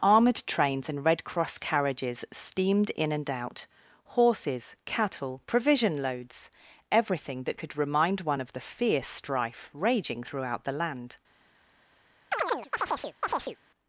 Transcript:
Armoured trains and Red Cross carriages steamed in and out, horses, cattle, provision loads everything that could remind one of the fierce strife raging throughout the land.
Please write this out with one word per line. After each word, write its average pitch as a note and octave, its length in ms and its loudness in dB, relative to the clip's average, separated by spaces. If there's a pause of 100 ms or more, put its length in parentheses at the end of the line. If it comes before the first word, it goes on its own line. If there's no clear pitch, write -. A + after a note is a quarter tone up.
Armoured A3+ 440 6
trains C#3 420 0
and C#3+ 160 -4
Red D#3+ 180 4
Cross - 360 -4
carriages C3+ 720 -2
steamed G3 600 2
in D3+ 200 -2
and D3+ 180 -2
out, B2 380 -6 (380)
horses, G#3 720 2 (100)
cattle, C3+ 600 -4
provision A#3 560 2
loads B2+ 480 -6 (420)
everything D#3+ 520 0
that - 160 -4
could - 200 -10
remind D3+ 440 2
one D3 200 -2
of C3 140 -8
the C3 80 -8
fierce F#3 460 0
strife - 680 -4
raging D#3+ 500 -2
throughout B2+ 440 -6
the C3+ 80 -2
land. C#3 460 -6 (2750)